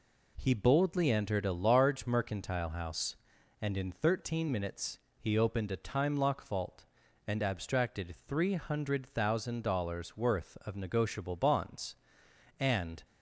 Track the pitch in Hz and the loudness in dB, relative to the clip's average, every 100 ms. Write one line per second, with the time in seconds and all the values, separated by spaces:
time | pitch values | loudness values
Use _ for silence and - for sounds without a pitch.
0 | _ _ _ - 131 113 120 147 185 180 | _ _ _ -2 0 4 6 6 4 2
1 | 160 107 104 104 98 87 104 123 135 139 | 2 2 2 0 0 2 4 6 6 2
2 | 123 120 - 104 92 90 85 85 82 - | 0 0 0 -4 -2 -2 -2 -4 -6 -6
3 | - - _ _ _ _ 107 98 92 87 | -8 -10 _ _ _ _ -4 -2 -4 0
4 | 165 180 - 160 160 117 98 - - - | 0 0 -2 -4 -2 -2 -4 -6 -10 -12
5 | _ _ 110 107 113 117 104 95 - 139 | _ _ 0 2 2 0 -2 -6 -4 -2
6 | 143 143 139 135 - 98 90 - - _ | 0 0 0 -2 -4 -4 -4 -10 -20 _
7 | _ _ - 107 101 95 - 135 120 - | _ _ -4 -2 -2 -2 -2 0 0 -4
8 | 87 90 - 143 185 180 - 151 139 139 | -8 -10 -4 0 0 -2 -2 -4 0 -2
9 | 127 - 104 113 120 117 110 92 87 85 | -2 -2 0 0 -2 -4 0 0 0 -4
10 | 85 - 120 95 - - - 98 92 117 | -8 -2 0 0 -2 -12 -10 -8 -2 0
11 | 113 - 90 87 143 123 - - - - | 0 -2 -6 0 2 2 -2 -10 -14 -14
12 | _ _ - - - _ 135 110 85 82 | _ _ -20 -20 -20 _ 0 0 -2 -8
13 | - _ | -14 _